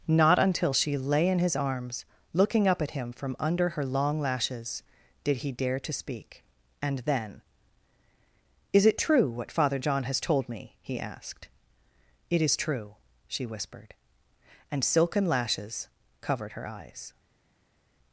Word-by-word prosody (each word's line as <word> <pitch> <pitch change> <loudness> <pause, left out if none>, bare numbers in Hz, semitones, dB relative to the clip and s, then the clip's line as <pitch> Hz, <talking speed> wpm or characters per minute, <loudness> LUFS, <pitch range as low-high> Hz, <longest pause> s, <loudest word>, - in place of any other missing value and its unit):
Not 160 -1 +7
until 185 -7 +3
she 145 +2 +3
lay 145 +5 +2
in 185 -1 +2
his 175 -3 +2
arms, 130 -3 -3 0.3
looking 200 +4 +4
up 185 -2 +3
at 150 - -2
him 125 -5 -5
from 130 +1 -6
under 175 +3 +1
her 155 -5 -3
long 140 +3 0
lashes, 125 -4 -2 0.4
did 145 -2 +1
he 140 +2 -4
dare 130 +1 -2
to 130 - -6
speak. - - -8 0.4
And 140 -2 -1
then, 125 -6 -2 1.3
"Is 200 +1 +7
it 220 - +7
true 295 - +4
what 120 0 -7
Father 140 -1 +2
John 140 0 0
has 135 +1 0
told 135 -6 0
me?" 115 -4 -10
he - - -5
asked. - - -9 0.8
"It 170 -1 +2
is 155 - +5
true," 110 -10 -4 0.3
she 130 - -3
whispered, 110 -3 -9 0.8
and 140 -3 -2
silken 170 +7 +4
lashes 115 - -1 0.3
covered - - -3
her - - -8
eyes. - - -12
140 Hz, 150 wpm, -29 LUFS, 125-165 Hz, 1.3 s, Not